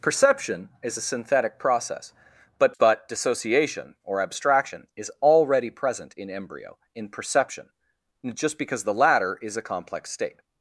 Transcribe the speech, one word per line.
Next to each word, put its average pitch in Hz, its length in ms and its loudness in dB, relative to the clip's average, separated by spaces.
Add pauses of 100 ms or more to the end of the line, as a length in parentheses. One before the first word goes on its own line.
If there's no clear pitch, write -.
Perception 151 680 0 (120)
is 117 160 -6
a 110 60 -8
synthetic 120 580 -2
process, - 540 -2 (440)
but 131 220 4
but 110 320 4
dissociation 113 960 -2
(or 98 180 -2
abstraction) 135 760 0
is 107 160 -12 (120)
already 139 480 4
present 95 480 -6
in 98 100 -10
embryo 78 480 -12 (180)
in 107 140 -12
perception, - 640 -2 (640)
just 151 240 -4
because 120 260 -6
the 104 80 0
latter 113 480 2
is 107 160 -8
a 110 60 -6
complex 90 480 -8
state. - 260 -6 (240)